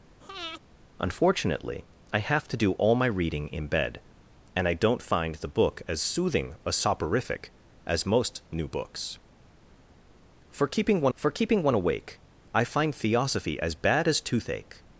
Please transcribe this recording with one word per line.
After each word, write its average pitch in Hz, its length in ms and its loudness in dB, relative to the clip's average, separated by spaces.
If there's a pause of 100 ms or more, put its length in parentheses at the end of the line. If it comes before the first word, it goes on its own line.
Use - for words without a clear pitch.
(1000)
Unfortunately - 840 -2 (280)
I 107 60 2
have 139 300 0
to 123 80 -4
do 104 160 4
all 107 220 4
my 127 120 2
reading 80 420 0
in 76 180 -6
bed, 71 320 -2 (560)
and 90 120 2
I 87 60 2
don't 110 280 2
find 82 340 -2
the 82 120 -8
book 82 400 0
as 85 140 -4
soothing 113 540 -2 (100)
a 90 60 -2
soporific - 800 -2 (340)
as 82 200 0
most 110 360 0 (100)
new 82 160 -4
books. - 520 -8 (1300)
For - 180 -2
keeping 208 340 2
one 135 120 4
for - 180 0
keeping 214 320 0
one 139 120 4
awake 87 460 0 (340)
I 113 100 4
find 147 300 0
Theosophy 110 680 0
as 82 140 -2
bad 135 340 2
as - 120 2
toothache....'" - 640 -4 (180)